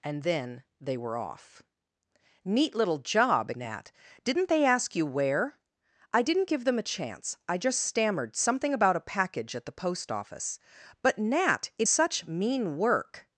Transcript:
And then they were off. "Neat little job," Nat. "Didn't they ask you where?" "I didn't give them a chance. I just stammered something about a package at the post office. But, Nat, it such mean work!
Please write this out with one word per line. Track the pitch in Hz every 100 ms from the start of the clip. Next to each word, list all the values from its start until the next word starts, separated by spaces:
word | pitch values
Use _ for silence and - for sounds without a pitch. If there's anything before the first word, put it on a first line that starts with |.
And | 151 147
then | 151 165 123 123 _ _
they | 139 131
were | 117 117
off. | 95 - - - _ _ _ _ _ _ _ _
"Neat | 185 226 311
little | 220 196 151
job," | - 214 247 139 110 117
Nat. | 120 104 - _ - -
"Didn't | - 269 370
they | 320
ask | 277 247 -
you | 175
where?" | 151 135 139 143 269 _ _ _ _ _ _
"I | 233
didn't | 247 349 381
give | 294
them | 240 240
a |
chance. | - - 127 98 - - -
I | 180
just | 254 254
stammered | - - 220 180 117 -
something | - 262 285
about | 269 196 170
a |
package | - 202 185 - 113 123
at |
the | -
post | - 180 180 -
office. | 107 104 - - - _ - - -
But, | 262 -
Nat, | 214 294 370 151 - -
it | 226
such | - 330 - 165
mean | 165 214 269 202 147
work! | 226 156 - - -